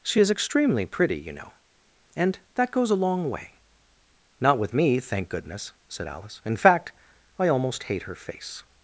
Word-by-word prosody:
"She 220 - +3
is 205 0 +6
extremely 265 +4 +2
pretty, 175 - 0
you 75 +1 -12
know, 75 +1 -15 0.6
and 185 +2 0 0.2
that 250 0 0
goes 250 -3 +1
a 205 - +4
long 185 -5 -1
way." - - -10 0.8
"Not 140 +1 +5
with 105 +2 -4
me, 135 -3 +3
thank 100 - -5
goodness!" - - -9 0.2
said - - -8
Alice. 105 +5 -13
"In 115 +1 -2
fact, 180 +2 +6 0.5
I 185 -2 +2
almost 130 -4 0
hate - - -5
her - - -11
face. - - -12
165 Hz, 175 wpm, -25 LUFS, 120-195 Hz, 0.8 s, is